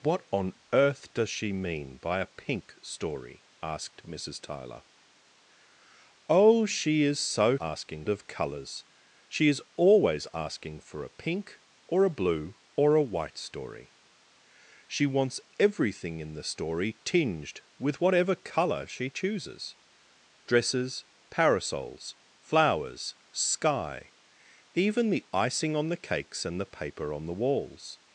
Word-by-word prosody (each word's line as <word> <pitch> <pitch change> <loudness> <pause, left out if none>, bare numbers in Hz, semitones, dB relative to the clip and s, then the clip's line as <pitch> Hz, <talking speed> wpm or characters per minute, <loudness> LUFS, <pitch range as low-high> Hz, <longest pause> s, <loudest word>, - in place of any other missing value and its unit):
"What 165 +6 +1
on 95 -2 -1 0.2
earth 140 0 +3
does 115 -3 0
she 105 -2 -3
mean 80 -9 -6
by - - -1
a - - -6
pink - - -6
story?" - - -8 0.2
asked 80 -1 -8
Missus - - -8
Tyler. 60 -4 -12 1.4
"Oh, 220 +6 +8
she 155 -7 +2
is 145 0 +2
so 120 -3 +4
asking 75 - -7
of 105 -1 -2
colours. 70 -1 -6 0.4
She 150 -1 +4
is 140 - 0
always 180 - +6
asking 75 -1 -7
for - - -11
a - - -12
pink 190 +5 -6 0.3
or 190 +3 +5
a 185 - 0
blue 85 - -1 0.2
or 150 +1 +6
a 155 - +7
white 85 - -5
story. - - -11 0.9
She 145 - +1
wants 135 -1 0 0.2
everything 100 - +1
in 75 0 -10
the 75 - -11
story 95 +8 -3
tinged 120 - 0
with 140 +1 -2
whatever 180 +1 +4
colour 165 +2 -1
she 130 +1 -5
chooses, 190 +6 -5 0.7
dresses, 125 +2 +2 0.3
parasols, - - +1 0.2
flowers, - - +2 0.2
sky, - - 0 0.6
even 210 +5 +2
the - - 0
icing 155 +5 +1
on 150 +1 0
the 175 - -1
cakes - - -4
and 85 +3 -5
the 100 - -6
paper 75 - -7
on 75 +1 -7
the 85 +4 -7
walls." 135 +4 -2
130 Hz, 130 wpm, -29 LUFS, -, 1.4 s, Oh